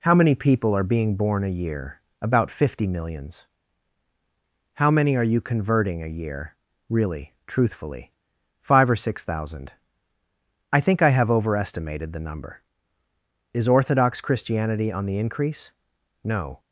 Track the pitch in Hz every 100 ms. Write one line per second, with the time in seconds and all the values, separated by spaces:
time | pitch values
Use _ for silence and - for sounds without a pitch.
0 | 170 175 165 135 143 127 110 101 95 117
1 | 110 98 104 101 98 90 85 71 67 -
2 | _ _ 110 120 101 - 139 - 101 90
3 | 82 78 73 - _ _ _ _ _ _
4 | _ _ _ _ _ _ _ - 147 156
5 | 147 131 117 117 - 117 101 113 98 82
6 | 80 80 80 69 78 _ _ _ _ 113
7 | 104 78 76 _ - - 120 - 78 65
8 | - _ _ _ _ _ - 135 127 113
9 | - - - 80 76 76 67 _ _ _
10 | _ _ _ _ _ _ _ 143 190 190
11 | 156 127 113 113 107 104 101 - 78 76
12 | 80 82 80 78 - - _ _ _ _
13 | _ _ _ _ _ 120 117 127 131 135
14 | 123 - - 131 - 110 110 107 110 92
15 | 98 98 113 - 147 151 - _ _ _
16 | _ _ 110 107 71 64 _